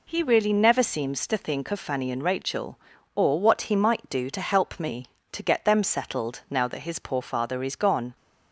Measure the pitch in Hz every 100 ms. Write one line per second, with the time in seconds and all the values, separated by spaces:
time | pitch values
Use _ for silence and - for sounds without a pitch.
0 | - 330 285 226 208 208 220 240 247 156
1 | 139 139 - 214 - 139 131 202 - 139
2 | 127 127 156 196 - 113 - - _ -
3 | _ - 165 156 208 - - 202 214 -
4 | - 131 127 185 175 196 - - 143 120
5 | 123 _ _ - 175 - - 214 196 -
6 | - 131 113 - _ 139 123 131 147 165
7 | - 127 - 120 117 127 131 - 202 147
8 | 120 123 _ _ _